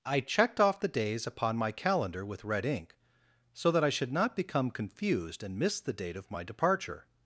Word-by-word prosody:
I 135 +1 +2
checked 215 - +3
off 200 -1 +6
the 200 - +1
days 110 - -2
upon 115 0 -1
my 110 -1 0
calendar 105 - 0
with 105 +1 -9
red 105 +1 -1
ink, 130 - -4 0.6
so 120 +8 +2
that 165 -2 +4
I 150 - +6
should 135 -1 -1
not 225 - +2
become 140 -9 0
confused 105 - -3
and 95 -2 -7
miss 205 +3 +1
the - - -4
date 90 -4 -7
of 95 0 -12
my 85 - -6
departure. 175 - 0
130 Hz, 205 wpm, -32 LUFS, -, 0.6 s, off